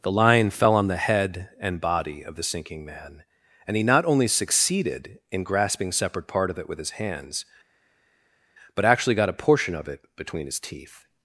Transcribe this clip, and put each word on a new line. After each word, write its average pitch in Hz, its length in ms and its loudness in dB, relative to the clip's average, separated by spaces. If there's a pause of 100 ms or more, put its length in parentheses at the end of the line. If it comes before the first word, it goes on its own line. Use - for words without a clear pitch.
The 95 80 -2
line 113 380 6
fell 110 240 4
on 101 140 4
the 92 100 -2
head 95 520 -2 (100)
and 92 220 -4
body 80 420 -4
of 78 120 -14
the 82 80 -8
sinking 80 420 -8
man 73 380 -16 (440)
and 107 100 -2
he 110 60 2
not 135 220 6
only 139 220 4
succeeded 101 920 -2 (120)
in 95 120 -2
grasping 98 480 0
separate 90 360 -4
part 95 220 0
of 90 100 -6
it 82 80 -10
with 82 100 -8
his 78 140 -8
hands, 73 540 -8 (1300)
but 98 120 0
actually 120 300 4
got 101 140 2
a 85 40 -4
portion 135 420 2
of 73 120 -8
it 71 140 -12 (140)
between 78 300 -8
his 67 140 -8
teeth. - 460 -16 (180)